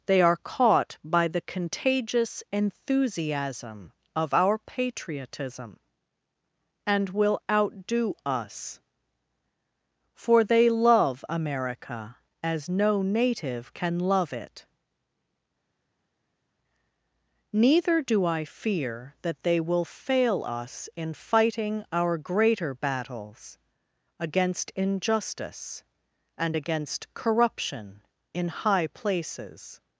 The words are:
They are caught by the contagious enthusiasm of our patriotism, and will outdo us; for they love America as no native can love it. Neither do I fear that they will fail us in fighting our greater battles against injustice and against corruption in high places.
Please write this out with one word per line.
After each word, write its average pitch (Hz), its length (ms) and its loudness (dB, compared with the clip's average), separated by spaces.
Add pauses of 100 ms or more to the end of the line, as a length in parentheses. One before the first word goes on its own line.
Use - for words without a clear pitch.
They 190 160 4
are 170 160 6
caught 190 640 2
by 170 240 2
the 160 140 -2
contagious 233 1080 -2
enthusiasm 151 1400 -4 (240)
of 156 180 0
our 185 240 4
patriotism, 139 1200 -8 (1080)
and 202 240 2
will 208 300 2 (100)
outdo 214 680 0 (100)
us; - 540 -4 (1300)
for 233 300 4
they 233 260 6
love 226 600 4
America 131 880 -4 (260)
as 165 240 -2
no 202 360 2
native 190 720 -2
can 175 260 -2
love 185 340 0
it. - 320 -12 (2750)
Neither 311 500 4
do 214 240 0
I 160 200 0
fear 135 760 -4
that 165 220 -6
they 170 160 2
will 170 260 0
fail 247 600 0
us 120 500 -8
in 160 180 -6
fighting 220 680 0 (100)
our 170 240 0
greater 180 560 0
battles 123 840 -6 (600)
against 180 560 -2
injustice 196 1080 -4 (520)
and 160 220 -2
against 156 580 -4
corruption 147 880 -2 (300)
in 175 160 -2
high 185 380 0
places. 156 960 -8 (200)